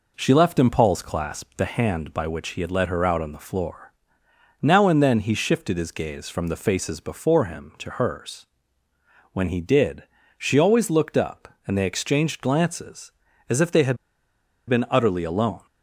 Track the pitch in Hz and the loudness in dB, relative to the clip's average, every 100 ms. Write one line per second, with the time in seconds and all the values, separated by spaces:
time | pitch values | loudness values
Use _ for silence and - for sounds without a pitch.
0 | _ - - 135 170 - 123 - 110 85 | _ -6 4 4 4 4 2 4 2 2
1 | - 78 76 - - - 95 - 117 85 | -4 -8 -8 -10 -16 -6 -4 -2 -2 -2
2 | 78 - 80 80 - - 85 92 90 87 | -6 -6 -6 -6 -8 -6 -4 -2 -2 0
3 | 90 85 78 76 - 95 85 - - _ | 0 0 -4 -10 -8 -6 -6 -8 -20 _
4 | _ _ _ _ _ _ 135 190 202 151 | _ _ _ _ _ _ 2 4 4 4
5 | 143 113 101 104 - - - 87 82 - | 4 2 0 -2 0 -2 -2 -6 -6 -8
6 | 78 71 - - 85 80 - 95 - 78 | -10 -10 -8 -6 -4 -2 -2 -2 -4 -8
7 | - - 160 165 95 76 - - - - | -10 -4 2 2 0 -8 -16 -16 -14 -4
8 | 117 73 - - _ _ _ _ _ _ | -4 -4 -16 -20 _ _ _ _ _ _
9 | _ _ _ - 92 90 85 139 98 69 | _ _ _ -4 -4 -4 2 2 2 -4
10 | - _ _ _ - 135 180 233 208 156 | -20 _ _ _ 0 2 4 4 2 0
11 | 151 135 85 - - _ - 98 95 - | 0 -2 -2 -8 -20 _ -4 -2 -2 -4
12 | - 143 156 - 127 143 170 - - - | -2 0 0 -4 -2 0 -2 -4 -14 -18
13 | - _ _ _ _ 123 170 165 135 120 | -20 _ _ _ _ -2 2 4 2 -2
14 | _ _ _ _ _ _ - 120 120 131 | _ _ _ _ _ _ 0 0 2 2
15 | 117 90 82 90 113 - _ _ | 2 0 -2 0 0 -2 _ _